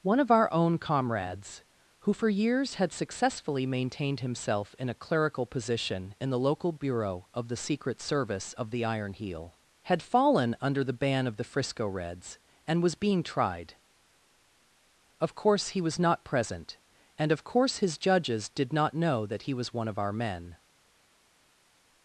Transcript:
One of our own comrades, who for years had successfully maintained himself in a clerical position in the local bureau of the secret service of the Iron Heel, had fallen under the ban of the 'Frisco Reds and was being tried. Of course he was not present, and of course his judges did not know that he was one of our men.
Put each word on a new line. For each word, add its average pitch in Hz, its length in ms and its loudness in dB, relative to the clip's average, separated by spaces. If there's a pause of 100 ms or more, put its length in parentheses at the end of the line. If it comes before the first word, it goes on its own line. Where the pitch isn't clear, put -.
One 208 160 4
of 254 120 4
our 226 200 6
own 170 280 4
comrades, 107 840 -2 (360)
who 208 140 2
for 226 140 0
years 233 480 2
had 185 160 0
successfully 147 760 -2
maintained 131 540 -2
himself 117 580 -2
in 131 100 -4
a 113 60 -4
clerical 156 500 -2
position 107 760 -4
in 131 120 -2
the 123 80 0
local 151 320 0
bureau 113 640 -4
of 117 140 -6
the 120 80 -4
secret - 440 -4
service 110 520 -2
of 117 180 -8
the 117 160 -2
Iron 107 260 -2
Heel, 90 480 -8 (260)
had 175 200 0
fallen 240 580 4
under 139 220 0
the 127 100 -2
ban 131 320 0
of 110 120 -4
the 123 60 -6
'Frisco 127 440 -4
Reds 90 500 -8 (300)
and 170 160 2
was 175 100 2
being 196 300 2
tried. 90 500 -2 (1500)
Of 160 140 0
course 208 360 2
he 196 120 -2
was 165 160 -2
not 170 260 4
present, 107 540 -2 (400)
and 156 140 2
of 156 140 2
course 254 320 2
his 175 200 0
judges 151 520 2
did 131 240 -2
not 151 220 2
know 147 300 2
that 104 180 -6
he 139 100 -4
was 123 200 -4
one 113 140 -2
of 101 100 -4
our 101 140 0
men. 92 460 -6 (1500)